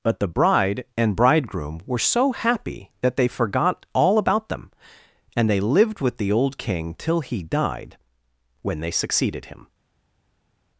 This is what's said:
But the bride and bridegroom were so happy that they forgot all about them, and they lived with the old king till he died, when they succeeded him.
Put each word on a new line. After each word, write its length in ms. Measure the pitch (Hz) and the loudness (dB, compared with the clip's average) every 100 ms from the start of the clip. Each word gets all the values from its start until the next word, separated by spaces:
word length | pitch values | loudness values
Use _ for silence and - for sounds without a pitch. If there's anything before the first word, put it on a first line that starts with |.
But 160 | 113 113 | -2 0
the 80 | 95 | -2
bride 580 | 101 175 165 95 107 - - | 2 4 4 2 -2 -6 0
and 180 | 113 | 0
bridegroom 680 | 95 120 156 131 90 76 82 | 4 4 4 0 -6 -6 -8
were 140 | 107 123 | -4 -2
so 320 | - 240 269 | 0 2 0
happy 600 | 233 233 240 - - - _ | 0 -2 -2 -6 -10 -16 _
that 160 | 127 131 | -2 2
they 100 | 123 | -2
forgot 580 | - 110 127 170 - _ | 0 -2 0 0 -2 _
all 240 | 127 160 214 | 0 2 2
about 320 | 185 214 - | 2 -2 -2
them, 220 | 60 - _ - - _ _ _ | -8 -8 _ -20 -20 _ _ _
and 140 | - 110 | 0 2
they 100 | 101 | 2
lived 420 | 101 156 220 214 | 4 4 2 2
with 160 | 131 - | -4 -2
the 140 | 98 | 0
old 260 | 104 135 - | 2 0 -2
king 380 | - 87 82 | -4 -4 -4
till 240 | 85 - 170 | -6 -2 -2
he 240 | 139 95 | -2 -6
died, 540 | 82 147 113 58 53 - _ _ _ _ _ _ | -4 -2 -2 -4 -12 -20 _ _ _ _ _ _
when 180 | 98 78 | -4 -2
they 120 | 82 | -4
succeeded 540 | - 107 - 120 71 | -4 -4 -2 -2 -4
him. 240 | - - - _ _ _ _ _ _ _ _ _ _ | -12 -18 -20 _ _ _ _ _ _ _ _ _ _